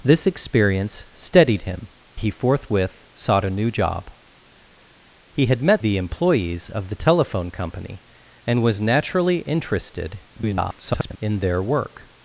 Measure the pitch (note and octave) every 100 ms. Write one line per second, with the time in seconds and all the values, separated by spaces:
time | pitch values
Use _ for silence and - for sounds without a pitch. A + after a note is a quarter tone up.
0 | B2 E3 G3 - - A#2+ G#2 F#2+ G2+ -
1 | - - - F#3 C#3+ G#2 - F#2 G#2+ -
2 | - - A2 - B2 C#3 - G2+ F#2 -
3 | - - - G2 F#2+ F#2+ A2+ G#2+ F2 F2
4 | - - - - - - - - - -
5 | - - - - B2 B2 D3 G#3 A2+ G2
6 | F2+ - F3 C#3 E2+ F2 - G#2 F#2+ G#2
7 | D#3+ F3 C#3 F#2+ F2 - E2+ - F2+ F#2+
8 | - - - - - A#2+ A#2 G2+ G#2+ C3+
9 | - F#3 F3+ F3 - D#3 - F#2+ - -
10 | E2 F#2+ - - G#2+ F#2 F2+ - - -
11 | - - G#2+ G#2 F#2 F2+ G2 C#3+ - -
12 | - -